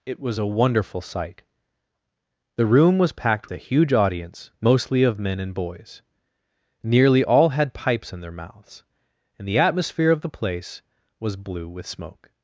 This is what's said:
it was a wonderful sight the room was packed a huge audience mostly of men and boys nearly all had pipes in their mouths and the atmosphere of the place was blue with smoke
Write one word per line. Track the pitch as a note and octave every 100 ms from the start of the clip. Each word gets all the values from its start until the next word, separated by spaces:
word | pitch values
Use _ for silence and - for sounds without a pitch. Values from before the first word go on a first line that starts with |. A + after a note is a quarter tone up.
it | - B2+
was | C3 A2
a | G#2
wonderful | G#2 B2+ A2+ G2 F#2
sight | - F#2+ E2+ - _ _ _ _ _ _ _ _ _ _ _ -
the | A2
room | B2+ E3+ F#3
was | F3+
packed | - A#2 G#2+ -
a | F2
huge | - C3+ D#3
audience | A#2+ G2 F2 E2+ - - _
mostly | A2+ B2+ - C3
of | B2+ G#2+
men | G2 F#2+
and | F#2+
boys | F#2 F2 F#2 G#2+ - _ _ _ _ _ _ _ _
nearly | A2+ A#2+ C3+ C3
all | A2+ B2 D#3+
had | C#3 C#3+
pipes | - - F#2+ -
in | F2
their | E2+
mouths | E2+ E2+ G#2 _ - _ _ _ _ _ _
and | G2
the | G#2+
atmosphere | F3+ F3+ E3+ - D#3+
of | D#3+
the | D#3+
place | - G2+ F2 - - _ _ _ _
was | A2 G2
blue | G2 F2+ E2+
with | F2 -
smoke | - E2 - _ _